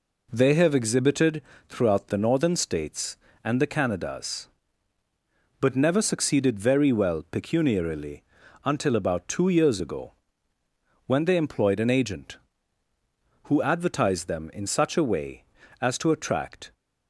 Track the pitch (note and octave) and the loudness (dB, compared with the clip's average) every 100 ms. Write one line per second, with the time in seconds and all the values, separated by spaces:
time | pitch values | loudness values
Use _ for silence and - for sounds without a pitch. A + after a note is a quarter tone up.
0 | _ _ _ A2+ C3 D3+ E3+ C#3 A2+ B2+ | _ _ _ 2 4 6 4 2 2 2
1 | C3 C#3 D#3+ D3+ - - _ - A#2 G2+ | 2 2 0 0 -14 -20 _ 0 2 2
2 | - G2+ A2 C3 E3+ F3 - F2 D2+ - | 0 0 2 2 2 0 -2 -4 -4 -8
3 | - - _ _ G#2+ B2 D3 D#3+ C3 F#2+ | -10 -12 _ _ -4 -2 0 0 -2 -2
4 | D#2 C2 - - - _ _ _ _ _ | -6 -8 -10 -12 -14 _ _ _ _ _
5 | _ _ _ _ _ _ C3+ C3 D3+ F#3 | _ _ _ _ _ _ 0 2 2 2
6 | G#3+ - - C#3 C3 G#2 A2 C#3 D3 A2+ | 0 -2 0 2 2 0 2 4 2 2
7 | F#2+ D#2+ - A2 - E3 D3+ G2+ E2 D#2 | 2 0 -4 -8 -2 0 2 0 -2 -6
8 | D2 D2 _ _ - - C3 C#3+ D3+ A2+ | -10 -14 _ _ -20 -8 -4 -2 0 0
9 | F#2 F2 - - F#3 E3+ D#3 G2+ D2+ C#2+ | 0 -2 -4 -2 2 4 2 2 -4 -8
10 | A#1+ _ _ _ _ _ _ _ _ _ | -12 _ _ _ _ _ _ _ _ _
11 | - C3 D#3+ F3+ D3+ - G#2 G2 A2+ C3 | -2 0 2 0 0 0 2 2 2 2
12 | B2 D#2+ - - _ _ _ _ _ _ | 0 -6 -12 -20 _ _ _ _ _ _
13 | _ _ _ _ - C#3+ C3 F3 E3+ - | _ _ _ _ -2 0 0 -2 -2 0
14 | G#2+ F#2 - E2 D#2+ - G2+ - D3+ - | 0 0 -4 -8 -8 -10 -4 -2 0 0
15 | C#3 F2 C#2 C2 _ _ - - B2 - | 0 -2 -4 -12 _ _ -20 -4 -4 0
16 | D#3+ D#3 - E2+ C2+ - - _ _ _ | -2 -2 -2 -4 -4 -14 -20 _ _ _